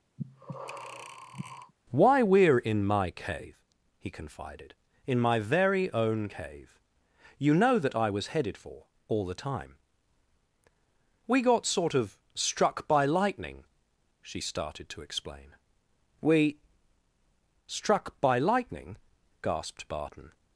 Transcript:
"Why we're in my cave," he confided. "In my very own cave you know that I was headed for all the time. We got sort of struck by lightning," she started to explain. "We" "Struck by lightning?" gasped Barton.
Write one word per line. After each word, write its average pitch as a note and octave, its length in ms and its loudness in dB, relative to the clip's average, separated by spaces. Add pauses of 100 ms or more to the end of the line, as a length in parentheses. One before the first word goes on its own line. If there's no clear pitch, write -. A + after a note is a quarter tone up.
(1900)
"Why A#3+ 320 6
we're F#3 360 6
in G#2+ 260 0
my G2 260 2
cave," - 480 -10 (400)
he G2+ 120 -10
confided. D2+ 640 -14 (320)
"In B2+ 120 0
my A#2 200 2
very F#3 540 2
own A2 360 0
cave D2 500 -14 (640)
you C#3+ 140 2
know A3+ 260 4
that C3+ 160 -2
I A2+ 160 2
was G2 180 -4
headed A#2+ 280 -4
for - 300 -18 (200)
all G#2 200 0
the F2+ 80 -6
time. D2 420 -10 (1500)
We B3+ 140 4
got A#3+ 240 4
sort E3 300 0
of A#2 220 0 (180)
struck - 520 -2
by C#3+ 180 4
lightning," C#3 600 -2 (560)
she - 200 -10
started - 500 -8
to E2 100 -12
explain. C#2+ 540 -12 (640)
"We" D3+ 380 4 (1080)
"Struck - 540 -2
by B2+ 180 4
lightning?" B2+ 580 -2 (460)
gasped D#2+ 440 -6
Barton. D2 460 -10 (220)